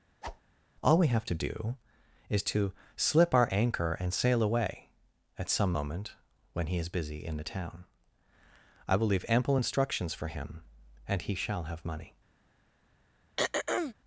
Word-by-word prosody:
All 160 +3 +7
we 170 -5 +5
have 115 -1 +1
to 90 - -2
do 110 +8 -4 0.5
is 105 0 +1
to 100 -2 0 0.2
slip 170 +2 +5
our 125 -2 +6
anchor 95 -6 +1
and 90 0 -2
sail 125 +2 +3
away 110 -1 0 0.5
at - - -5
some 95 -3 +3
moment 85 +5 -4 0.4
when 85 -2 -2
he 90 0 -1
is 85 0 -3
busy 75 -4 -5
in 80 -2 -5
the 75 - -6
town. 85 +2 -7 1.0
I 95 - +5
will 110 +3 +2
leave 95 -3 +1
ample 125 +4 +4
instructions 130 -9 +1
for 80 - -6
him 75 +1 -9 0.5
and 100 -3 0
he 100 - -3
shall 95 -2 -2
have 80 0 -8
money." 80 -2 -7
95 Hz, 150 wpm, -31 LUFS, 80-115 Hz, 1.0 s, All